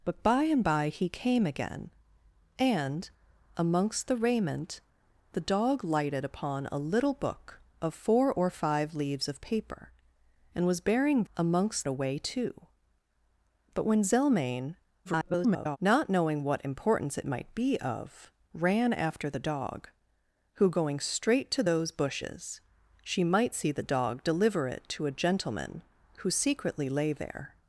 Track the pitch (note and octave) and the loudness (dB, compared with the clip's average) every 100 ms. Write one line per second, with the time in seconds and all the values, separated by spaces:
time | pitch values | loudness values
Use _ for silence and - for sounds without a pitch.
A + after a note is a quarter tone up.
0 | - - G#3 B3+ D#4 D4 G3 D3+ D3+ - | -6 0 2 4 4 4 4 2 0 0
1 | F3+ - B3 B3 F3+ - A2 - G#2 - | -4 0 0 2 2 0 -6 -8 -12 -18
2 | _ _ _ _ _ - C4 F#3+ C3+ D3+ | _ _ _ _ _ 0 0 2 0 -4
3 | - _ _ _ _ - E3+ F3 G#3+ - | -8 _ _ _ _ -2 2 2 2 -2
4 | - B3 A#3 A#3+ E3+ C3+ D#3+ - _ _ | -2 0 2 2 0 -2 -6 -12 _ _
5 | _ _ _ - D#3+ G3 A#3+ C4+ F3 D3+ | _ _ _ -6 -2 0 2 0 0 0
6 | D3 C#3 C3+ - D3 C#3 C#3 C#3+ D3 G#3+ | 0 -2 -4 -6 -4 -4 -4 -4 0 2
7 | C#4 C4+ C3 - - - - _ E3 - | 2 0 -4 -6 -16 -20 -20 _ -6 -4
8 | - A3+ C4+ F3+ F3+ - D#3 D3+ D3+ D#3+ | 2 4 4 2 0 0 0 0 0 -2
9 | C#3+ C#3 - C#3 - A3 - - - - | -2 -2 -4 -8 -4 -4 -4 -16 -16 -20
10 | _ _ _ _ _ - F3 F3 - A#3 | _ _ _ _ _ 0 2 2 0 2
11 | C#4+ C#4 G3 - E3+ F3 G#3 - C#3+ C3 | 4 2 0 0 2 2 2 -2 -4 -2
12 | C3+ C#3 - B3+ A#3+ - - _ _ _ | -2 -2 -4 -4 -4 -6 -20 _ _ _
13 | _ _ _ _ _ _ _ - G#3+ A3 | _ _ _ _ _ _ _ -2 2 2
14 | G3 A#3+ C#4+ G#3 B2+ B2 C3+ F3 _ _ | 4 4 4 4 2 -2 -6 -10 _ _
15 | - E3 - F3 G3 F3+ D3+ C#3+ F#3 B3+ | -2 -2 0 2 2 2 0 0 4 4
16 | - F#3+ D#3+ D3+ C#3+ C#3+ C#3 C3+ G#3+ A3 | 4 2 2 0 0 -2 -2 -2 0 0
17 | C#3+ - - C3 - - B3+ B3+ C3 G#2+ | 0 -4 -4 -6 -6 -4 -2 -2 -2 -6
18 | C3+ - - _ _ E3 F3 G#3 A#3+ - | -8 -16 -20 _ _ -2 2 2 2 0
19 | D#3+ - D3 C3+ D#3 D3 A#2 - - _ | -2 -2 -6 -4 -4 -4 -6 -8 -16 _
20 | _ _ _ _ _ - F#3+ F3 D3+ C#3+ | _ _ _ _ _ 2 4 4 0 -2
21 | - - - B3+ - - F#3 E3 D#3+ - | -4 -2 2 2 2 0 2 2 -2 -2
22 | C#3 - - - - - _ _ _ _ | -2 -2 -8 -10 -14 -16 _ _ _ _
23 | - - E3+ F#3+ A#3+ - D3+ C#3+ - C3 | -6 0 2 4 2 0 -2 -2 -2 0
24 | B2 B2+ - E3 A3 G3+ C3 - _ - | 0 -2 -2 2 2 2 -4 -6 _ -6
25 | D3 C3+ E3+ F#3 - G2+ C2+ - - _ | -4 0 0 0 -2 -6 -8 -12 -18 _
26 | _ - F#3+ - C#4 C#4+ E3+ - C#3 C3+ | _ -6 -4 0 0 -2 -4 -4 -2 0
27 | D3+ C#3+ - - C#3 _ | -2 -4 -8 -10 -14 _